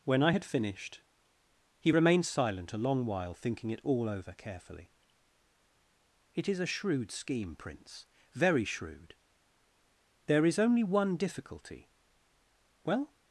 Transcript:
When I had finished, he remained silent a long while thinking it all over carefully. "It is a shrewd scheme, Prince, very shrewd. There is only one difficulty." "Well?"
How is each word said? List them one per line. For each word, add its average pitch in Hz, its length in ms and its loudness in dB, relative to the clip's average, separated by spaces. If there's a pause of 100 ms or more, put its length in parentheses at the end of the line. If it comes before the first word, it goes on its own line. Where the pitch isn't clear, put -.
When 131 200 4
I 165 80 6
had 175 160 2
finished, - 560 -4 (760)
he 165 120 4
remained 165 360 6
silent 98 460 -2
a 113 60 -6
long 127 280 0
while 90 280 -4
thinking 113 380 -4
it 113 120 -6
all 120 240 0
over 98 260 -6
carefully. 85 580 -14 (1400)
"It 165 120 -2
is 196 120 0
a 180 80 -2
shrewd 135 440 -2
scheme, 104 440 -6
Prince, - 500 -16 (280)
very 143 300 2
shrewd. 80 520 -10 (1120)
There 151 180 4
is 170 140 2
only 233 240 4
one 196 340 2
difficulty." - 720 -8 (920)
"Well?" 247 280 -2 (200)